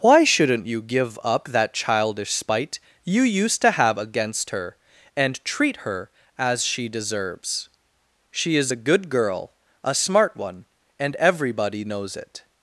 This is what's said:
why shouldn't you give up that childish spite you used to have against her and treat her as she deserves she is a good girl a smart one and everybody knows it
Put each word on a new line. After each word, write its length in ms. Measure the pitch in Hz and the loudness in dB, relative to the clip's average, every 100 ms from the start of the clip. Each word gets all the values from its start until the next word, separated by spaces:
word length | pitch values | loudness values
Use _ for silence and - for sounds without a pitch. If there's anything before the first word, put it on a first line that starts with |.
why 220 | 226 302 | 8 8
shouldn't 420 | 302 - 147 117 | 8 4 4 2
you 160 | 98 113 | 0 -6
give 380 | 113 127 123 107 | -2 0 0 -2
up 240 | 117 120 - | -2 -2 0
that 240 | 117 110 | 0 0
childish 580 | - - 110 110 104 101 | -2 0 2 2 -2 -4
spite 460 | - - 110 147 - _ _ | -4 -2 -2 -2 -10 _ _
you 180 | - 208 | -2 0
used 400 | 262 190 220 - | 2 2 0 4
to 100 | 240 | 2
have 280 | 185 117 107 | 4 2 2
against 500 | 110 113 110 - - | -4 -4 -4 -4 -6
her 280 | 101 87 _ _ _ _ | -6 -8 _ _ _ _
and 280 | - 135 131 | -2 -2 -2
treat 320 | - - 196 - | -10 -2 -2 -2
her 320 | - 92 98 _ _ - | -8 -8 -10 _ _ -4
as 240 | 127 123 | -2 -2
she 260 | - - 117 | -2 -4 -6
deserves 800 | 113 101 104 95 85 - - - _ _ _ _ _ _ | -6 -6 -4 -6 -8 -8 -8 -8 _ _ _ _ _ _
she 240 | - 170 | -6 0
is 160 | 151 131 | 0 0
a 60 | |
good 340 | 123 113 196 180 | -2 2 2 2
girl 460 | 127 107 92 - _ _ _ | 0 0 -4 -8 _ _ _
a 120 | 131 | -4
smart 400 | 139 - 196 208 | -2 2 2 2
one 300 | - 101 90 107 _ _ _ | -2 -10 -10 -20 _ _ _
and 160 | 143 - | -6 2
everybody 680 | 165 170 131 117 104 107 | 2 2 -2 -2 -2 -4
knows 300 | 104 101 98 | -6 -6 -6
it 280 | - - - _ _ | -10 -14 -20 _ _